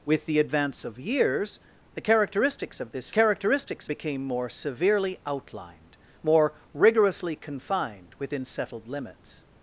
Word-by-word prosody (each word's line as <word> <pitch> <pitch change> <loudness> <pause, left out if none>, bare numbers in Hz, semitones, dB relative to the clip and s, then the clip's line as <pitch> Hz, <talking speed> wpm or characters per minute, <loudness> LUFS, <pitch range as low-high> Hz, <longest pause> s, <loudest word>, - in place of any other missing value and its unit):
With 155 +1 0
the 155 -1 +1
advance 145 -2 +1
of 115 - -10
years, 210 - 0 0.3
the - - -8
characteristics 220 +5 +2
of 115 - -7
this 130 +1 -2
characteristics 220 +5 +2
became 150 -2 -5
more 125 -2 -4
severely 185 +7 +1
outlined, 85 - -10 0.3
more 155 -1 +4 0.2
rigorously 195 -2 +5
confined 130 - -6
within 140 -1 -5
settled 115 -3 -1
limits. 140 +3 -5
150 Hz, 125 wpm, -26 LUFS, 130-200 Hz, 0.3 s, rigorously